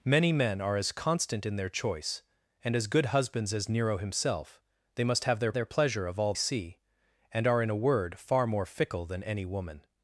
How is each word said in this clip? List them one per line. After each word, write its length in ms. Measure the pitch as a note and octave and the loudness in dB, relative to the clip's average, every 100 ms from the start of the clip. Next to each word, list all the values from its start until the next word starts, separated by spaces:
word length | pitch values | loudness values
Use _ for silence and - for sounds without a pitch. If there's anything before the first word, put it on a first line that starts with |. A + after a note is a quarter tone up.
Many 300 | B2+ D3 E3+ | 4 4 4
men 280 | D#3 A#2+ G2 | 4 2 2
are 160 | G2 G2+ | 0 0
as 140 | G2 | 0
constant 540 | - D#3 E3+ - A2 | -2 -2 0 -2 -4
in 120 | G#2+ G2+ | -4 -4
their 120 | F#2+ | -4
choice, 540 | - A#2 D#2+ - - _ _ _ _ | -2 -4 -4 -6 -10 _ _ _ _
and 120 | A#2+ | -2
as 120 | A#2 G#2+ | -2 2
good 200 | D#3+ C3+ | 2 4
husbands 460 | C#3 B2+ A#2+ G#2 | 2 2 -2 -2
as 160 | A2 G2+ | -2 0
Nero 280 | A2+ A2+ G2 | 0 2 0
himself, 640 | G2+ - C#3 F2 C#2+ - _ _ _ | -2 -2 -2 -2 -6 -20 _ _ _
they 80 | - | -2
must 220 | A#2+ B2 | 0 2
have 140 | - A2+ | 0 2
their 120 | A#2 | 0
their 120 | A#2+ | 0
pleasure 420 | A2+ - D3 G#2+ F2+ | -2 0 2 0 -4
of 140 | F#2+ | 0
all 140 | G#2 | 0
see, 440 | G2 - B2+ E2+ - _ _ _ _ _ | 0 -2 -2 -6 -14 _ _ _ _ _
and 140 | A2+ A#2 | 0 2
are 160 | A#2+ | 2
in 80 | A2+ | 2
a 60 | G#2+ | 2
word 420 | C3 B2+ F2 F#2 | 2 2 0 -8
far 280 | - C3 A#2+ | 0 0 2
more 200 | G#2 F#2 | 0 -2
fickle 400 | - - F2 E2+ | -2 -2 -2 -4
than 160 | F#2 | -6
any 200 | G#2+ G#2 | -4 -4
woman. 420 | F2+ G2 F2 D2+ _ _ | -4 -4 -6 -12 _ _